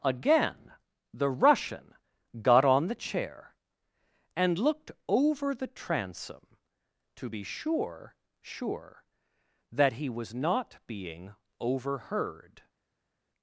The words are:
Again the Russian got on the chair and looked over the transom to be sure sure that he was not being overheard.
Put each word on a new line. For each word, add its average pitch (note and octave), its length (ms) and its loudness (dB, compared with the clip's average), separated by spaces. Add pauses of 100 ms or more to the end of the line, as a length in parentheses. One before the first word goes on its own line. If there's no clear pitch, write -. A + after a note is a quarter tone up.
Again C#3 680 2 (400)
the C#3 160 0
Russian C3 640 2 (480)
got B2+ 240 8
on C#3 220 6
the A3 80 -4
chair - 640 -8 (800)
and F3+ 220 2
looked C#4+ 340 -2 (160)
over C#4 460 2
the C4 140 -8
transom - 880 -6 (580)
to B2 140 -8
be G#2+ 160 -6
sure G2 720 -6 (260)
sure - 640 -8 (680)
that C3 220 2
he C3 160 -6
was A2+ 240 -8
not E3 540 -4
being F#2 480 -10 (240)
overheard. B2+ 1040 -6 (800)